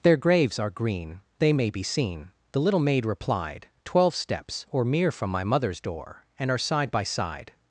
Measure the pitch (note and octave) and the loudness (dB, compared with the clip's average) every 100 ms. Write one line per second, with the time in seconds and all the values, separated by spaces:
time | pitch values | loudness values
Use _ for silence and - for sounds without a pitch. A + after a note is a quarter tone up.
0 | F3 D#3 E3+ F3+ C3+ - G#2+ F#2+ A#2 F#2+ | 6 4 4 4 4 0 -4 -2 -2 -2
1 | D#2+ F#2 _ _ D#3 D3 A2+ G2 F#2 - | -6 -12 _ _ 2 4 2 -2 -4 -2
2 | A2+ E2 D2+ _ _ C3+ E3 G3 C#3+ C3+ | -2 -4 -12 _ _ 0 2 2 2 2
3 | A2 G2+ - G#2 D#2 D2+ - _ - F3+ | 0 -4 -2 -2 -4 -10 -18 _ 0 4
4 | F3+ - - F2+ - - - C3+ A#2+ D3+ | 4 0 -6 -6 -6 -12 -4 -2 0 2
5 | F3 - G2 F#2 F#2+ C#3 A#2 F2+ G2+ D#2+ | 0 0 -2 -2 0 0 0 -4 -8 -8
6 | D2+ - _ _ C3 B2+ - D3+ C#3 A2 | -12 -18 _ _ -4 -2 -2 -2 0 -2
7 | G2 - F2 D2+ B2+ _ _ | -2 -4 -4 -6 -14 _ _